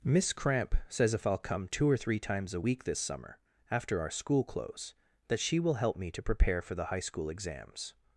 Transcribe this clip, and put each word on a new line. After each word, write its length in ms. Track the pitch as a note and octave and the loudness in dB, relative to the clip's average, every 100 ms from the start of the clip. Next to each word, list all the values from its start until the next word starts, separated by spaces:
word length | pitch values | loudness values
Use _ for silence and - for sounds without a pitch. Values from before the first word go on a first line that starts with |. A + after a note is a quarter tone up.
Miss 300 | - D#3+ - | 4 4 2
Cramp 400 | - D3 C3 A2 - - | -2 0 0 4 2 2
says 240 | - A2+ | 2 2
if 140 | A2+ G#2+ | 4 0
I'll 100 | F#2+ | -2
come 300 | - G2 F#2 | -2 -4 -4
two 200 | - D3 | 2 4
or 80 | |
three 240 | C3 - G#2+ | 4 0 -2
times 360 | - G2 F#2 | -2 -4 -2
a 60 | F2+ | -2
week 260 | A2 B2+ | 0 0
this 160 | - D2+ | -2 -4
summer, 380 | - C#2 A#1+ - _ _ _ | -4 -8 -10 -20 _ _ _
after 300 | A#2+ - F#2 | -6 -2 -2
our 100 | D#2 | -2
school 360 | - - C#3+ | -6 2 2
close, 500 | - - A1+ - - _ _ _ _ | 2 -6 -8 -10 -14 _ _ _ _
that 140 | A#2 | -2
she 180 | - E3 | 0 2
will 160 | E3+ | 2
help 220 | B2 A#2 - | 2 0 0
me 120 | F2+ | -6
to 100 | - | -4
prepare 380 | - A2 - F2+ | -2 6 6 6
for 140 | - | -2
the 100 | F2 | -6
High 160 | E2+ F#2 | -2 -4
School 300 | - F#2 D#2 | -4 -4 -4
exams. 680 | E2 F#2+ C2+ G#1 - - _ _ | -4 -8 -10 -14 -14 -14 _ _